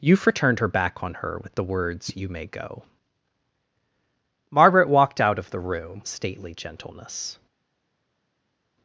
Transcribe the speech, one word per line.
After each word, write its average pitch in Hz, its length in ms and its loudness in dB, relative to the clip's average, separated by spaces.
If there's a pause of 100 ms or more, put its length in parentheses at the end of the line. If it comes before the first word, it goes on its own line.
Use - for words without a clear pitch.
Euphra 185 320 6
turned 123 260 2
her 110 80 2
back 90 360 -2
on 87 120 -8
her, 85 280 -8
with - 100 -16
the 101 100 -4
words: 90 540 -4
"You 95 100 -6
may 85 200 -10
go." - 340 -12 (1700)
Margaret 175 400 6
walked 139 320 4
out 104 160 2
of 98 140 -10
the 95 80 -6
room 87 460 -8
stately 90 500 -8
gentleness. - 880 -14 (1400)